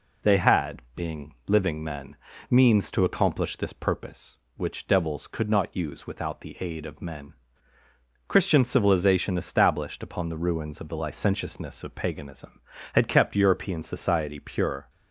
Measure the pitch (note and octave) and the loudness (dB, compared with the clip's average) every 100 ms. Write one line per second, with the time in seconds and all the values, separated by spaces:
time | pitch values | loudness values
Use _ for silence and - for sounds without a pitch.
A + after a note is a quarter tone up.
0 | _ _ G#2+ G2 G#2 G2 C#2+ D2+ _ - | _ _ 2 4 6 4 2 -10 _ -6
1 | E2+ D#2 C#2+ _ - G#2 F#2+ D#2 D#2 C#2+ | -6 -6 -10 _ 0 2 2 -2 -6 -6
2 | C#2 - - - - B2 B2+ G#2+ - - | -10 -18 -20 -20 2 4 6 4 2 0
3 | F#2 - F#2+ E2 E2+ - E2 - - E2+ | 0 2 0 0 -6 -4 -8 -4 -2 -2
4 | D#2 - - _ _ - F2 - - G2 | -8 -14 -20 _ _ -6 -6 -6 2 2
5 | D#2+ D2 - - G#2+ G#2+ F2 F#2 D#2 - | 2 -6 -8 -4 0 2 0 -4 -4 -6
6 | - - D#2+ D#2 D#2 - F2+ D#2+ D2+ D2 | -12 -6 -6 -6 -12 -8 -6 -6 -8 -8
7 | E2 D2+ C#2+ - _ _ _ _ _ _ | -10 -8 -12 -20 _ _ _ _ _ _
8 | _ _ _ G3 - C#3+ B2 A#2+ G2+ F#2+ | _ _ _ 0 4 2 4 2 4 4
9 | F#2+ F#2 - F2+ - - G2 D#2 D2 - | 4 2 0 -2 -2 2 2 2 -8 -10
10 | - - E2 D#2+ F2 E2 D#2 C#2+ D#2 D#2+ | -8 -6 -4 -2 -2 -2 -4 -8 -8 -6
11 | D2+ - G#2 G2 - - D#2 - - - | -6 -2 0 0 -4 -8 -10 -10 -12 -6
12 | F#2 D#2 C#2+ C2+ - _ _ - - - | -6 -6 -12 -14 -20 _ _ -20 0 0
13 | A#2 D3 A2+ G#2 G2 F#2 - E2 - - | 2 2 2 4 4 4 0 -6 -6 -4
14 | - E2+ D2+ D2 - - F2 C#2 - _ | 0 0 -2 -8 -8 -2 -2 -2 -12 _
15 | _ | _